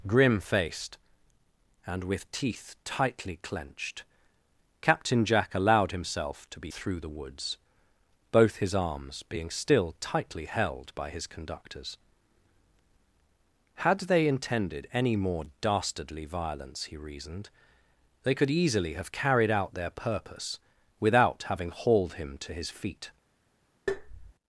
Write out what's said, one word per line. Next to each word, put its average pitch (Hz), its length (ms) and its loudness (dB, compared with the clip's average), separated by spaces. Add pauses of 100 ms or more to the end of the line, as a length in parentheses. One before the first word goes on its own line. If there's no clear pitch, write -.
Grim 117 320 8
faced, - 580 -2 (880)
and 92 180 -4
with 92 280 -4
teeth - 520 -6
tightly - 600 -2
clenched, - 600 -8 (760)
Captain 123 440 4
Jack 104 280 2
allowed 98 380 6
himself 85 580 -6
to - 100 -18
be 82 120 -10
through 90 320 -6
the 78 100 -10
woods, 71 500 -10 (720)
both 113 240 8
his 95 180 -2
arms 73 560 -4
being 82 220 -8
still 98 480 2
tightly 85 460 -6
held 76 500 -2
by 73 160 -6
his 82 160 -8
conductors. - 720 -12 (1800)
Had 190 260 2
they 175 260 4
intended 107 640 -2
any 123 240 2
more 90 300 0 (160)
dastardly 80 640 -2
violence, 76 600 -6
he 78 120 -14
reasoned, 76 540 -12 (720)
they 135 100 2
could 135 160 4
easily 110 460 2
have 95 160 -8
carried 120 400 4
out 98 240 0
their 85 160 -4
purpose - 680 -6 (400)
without 107 440 6
having 90 260 -4
hauled 95 440 2
him 71 260 -8
to - 140 -12
his 87 180 -8
feet. - 400 -10 (1400)